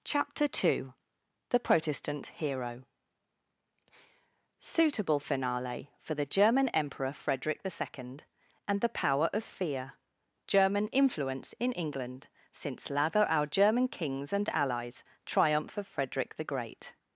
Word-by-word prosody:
CHAPTER 295 0 +1
two 135 - +1 0.5
THE 245 - +4
PROTESTANT 150 - +1 0.2
HERO 130 -4 -3 1.7
Suitable 225 - +2
Finale 125 -2 -3
for 155 - -5
the 145 0 0
German 225 - +5
Emperor 140 -5 -1
Frederick 145 +1 -2
the 190 - -3
Second. 130 -5 -7 0.4
and 200 0 +1
the 235 - +3
Power 150 -7 +2
of 215 - -1
Fear 135 -10 -4 0.5
German 200 +1 +4
Influence 160 - +1
in 245 +1 +1
England 135 - -5 0.2
since 140 -4 -6
Lather 155 +9 +3
Our 155 -2 +3
German 210 - +4
Kings 140 - -4
and 200 +1 +1
Allies 120 -3 -1 0.2
Triumph 150 +5 +2
of 205 - -3
Frederick 140 -8 -3
the - - -6
Great. - - -6
150 Hz, 120 wpm, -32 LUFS, 135-205 Hz, 1.7 s, German